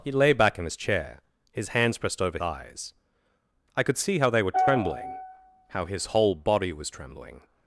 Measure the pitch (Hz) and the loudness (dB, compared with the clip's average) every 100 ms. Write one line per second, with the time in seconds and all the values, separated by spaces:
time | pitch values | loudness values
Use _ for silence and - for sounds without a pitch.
0 | 143 135 143 131 107 - 82 - - 98 | -2 2 4 6 4 4 -8 -6 -2 -2
1 | 67 58 _ _ _ - 101 120 117 113 | -2 -14 _ _ _ -10 -2 2 2 0
2 | 98 - 92 82 85 69 64 - - _ | -4 -2 -2 -2 -4 -6 -14 -16 -16 _
3 | _ _ _ _ _ _ _ - 131 135 | _ _ _ _ _ _ _ -2 -2 -2
4 | - 185 131 113 95 - - 131 90 73 | -2 2 2 4 2 2 2 2 0 -4
5 | - - - - _ _ _ 98 87 95 | -10 -14 -16 -20 _ _ _ -8 -6 -8
6 | - 110 107 82 76 104 92 76 76 - | -2 4 4 2 2 2 0 -6 -12 -12
7 | 67 - - 65 _ _ | -16 -16 -18 -20 _ _